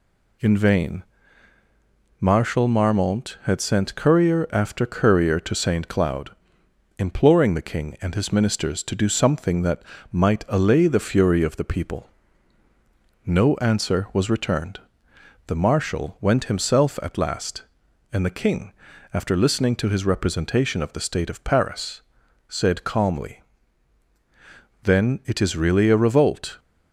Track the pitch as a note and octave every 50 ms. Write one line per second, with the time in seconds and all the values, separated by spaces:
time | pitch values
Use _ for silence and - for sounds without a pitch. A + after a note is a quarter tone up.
0 | _ _ _ _ _ _ _ _ - A2 G#2+ G2+ G#2 G2+ G2+ F#2 E2 - - F#2
1 | - _ _ _ _ _ _ _ _ _ _ _ _ _ _ _ _ _ _ _
2 | _ _ _ _ - F#2 G2 A2 A#2 - - B2+ B2 B2 A#2 A2 G#2+ G#2+ G#2+ G2+
3 | F#2 F#2 F#2+ A#2+ - - - - - - F#2+ - - - A2+ G2+ G2 - - -
4 | - D3 E3 E3+ E3+ E3+ E3 E3 D#3+ - - G#2+ G#2 - - - A#2+ - - -
5 | - A2+ G2 F2 E2+ E2 D#2+ E2+ - - - - - - E2+ E2 E2 _ - G2
6 | E2+ D2 C2+ C2+ D2 - - _ _ _ _ _ _ _ _ _ _ _ _ -
7 | G2+ F2+ - - - C#3+ E3 F3 D3+ G#2+ E2+ D#2 - - - E2+ D2+ D#2 C2+ _
8 | - F2+ E2+ G#2 G2 - - G#2 G#2+ G2+ - - - D2+ D2+ - - - F#2+ F#2+
9 | G#2+ G#2 - - B2+ B2+ D3 - - F#2+ F2 F2 F2 F2 E2 - - - - -
10 | - - - F2 F#2 G2+ G#2+ G#2 - - - F#2+ F#2+ G2+ A#2+ D#3 F3 E3 C3+ G#2
11 | - - - G2 F#2+ F2+ F2 E2+ D#2+ D#2 - - E2 - - F#2+ D#2+ - D#2 -
12 | - _ _ _ _ _ _ _ _ _ _ _ _ _ _ _ _ _ _ _
13 | _ _ _ _ _ F#2+ F2 F2+ A2 C#3+ D3 - B2+ A2+ A2 G#2 - - F#2 F2+
14 | G2+ - - G2 F#2+ G#2+ A2+ - - - F#2 D2+ E2 F#2+ G2+ - _ _ _ _
15 | _ _ _ - - - _ _ _ - E2 D#2+ F2 G#2+ C#3+ D#3 - - - D2+
16 | C2+ D#2 - _ - G2 A2 B2+ - - G#2 F#2 - - B2 B2+ D3 C3+ - -
17 | - F2 - - E2 C#2+ C#2 - - - - - - _ _ _ _ _ _ _
18 | _ _ - G2 F#2 F2+ - - - G#3+ E3+ E2+ - - _ _ - - - -
19 | - _ - F2 - - F#2+ F2 G#2+ C#3+ - - C3 B2 A#2+ - - G#2 G2+ F#2+
20 | G2 G2 F#2 - - F#2 - F2+ D#2+ - - A#2+ C3+ - - F#2+ D2+ - - -
21 | - - - F#2 E2+ - F#2 - _ - C3+ C3 G2 - - - - - - -
22 | _ _ _ _ _ _ _ _ _ _ - - - F#2+ F2 - _ - - A#2
23 | G#2 F#2+ E2+ C#2 G#1 - - _ _ _ _ _ _ _ _ _ _ _ _ _
24 | _ _ _ _ _ _ _ _ - - - - _ _ _ _ _ F#2+ F#2 F#2+
25 | G#2 B2 C3+ - _ - A2+ - G#2+ F2 D#2+ D#2+ D#2+ E2+ F#2 G2 G#2+ A2 A2 A2
26 | A#2 A#2 A2+ D3 D3 G2+ - - - - - - _ _ _ _ _ _